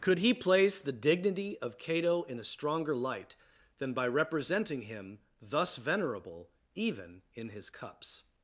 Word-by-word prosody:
Could 185 -2 +4
he 230 +7 +6
place 195 -1 +5
the 140 - -3
dignity 180 - +1
of - - -7
Cato 170 +1 +1
in 125 -5 -9
a - - -11
stronger 150 +7 -1
light 130 +2 -5 0.4
than 135 -2 -4
by 125 0 0
representing 155 - +1
him 105 -2 -12 0.2
thus - - +1
venerable 85 0 -3 0.2
even 140 - -4
in 115 -1 -9
his 105 -4 -9
cups? - - -10
155 Hz, 150 wpm, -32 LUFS, 120-185 Hz, 0.4 s, he